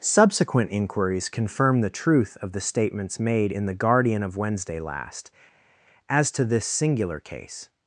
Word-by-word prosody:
"Subsequent 185 - +4
inquiries 95 -2 -2
confirm 125 +3 +1
the 105 - 0
truth 130 - +1
of 100 -3 -9
the 100 - -6
statements 105 -2 -2
made 115 -3 +1
in 100 +1 -4
the 95 - -3
Guardian 115 0 +2
of 95 0 -8
Wednesday 100 -6 -4
last, 75 -3 -9 0.8
as 145 0 +3
to 135 - -1
this 115 -2 0
singular 110 - 0
case. - - -14
105 Hz, 155 wpm, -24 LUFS, 95-125 Hz, 0.8 s, Subsequent